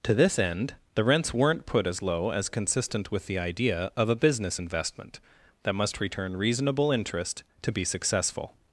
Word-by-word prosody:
To 110 - +3
this 180 - +5
end 95 +9 -1 0.2
the 110 - +3
rents 145 +5 +4
weren't 145 +7 +3
put 95 - +1
as 90 0 -3
low 85 -3 -1
as 100 -1 -1
consistent 110 -2 -1
with 100 -2 -4
the 95 -2 -2
idea 90 +1 -1
of 115 -2 +2
a 115 - +4
business 110 - +2
investment 85 -3 -5 0.4
that 100 - 0
must 105 +1 -1
return 95 -2 -4
reasonable 135 +7 +2
interest 115 -6 -2 0.2
to - - -2
be - - -2
successful. - - 0
105 Hz, 180 wpm, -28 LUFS, 95-125 Hz, 0.4 s, this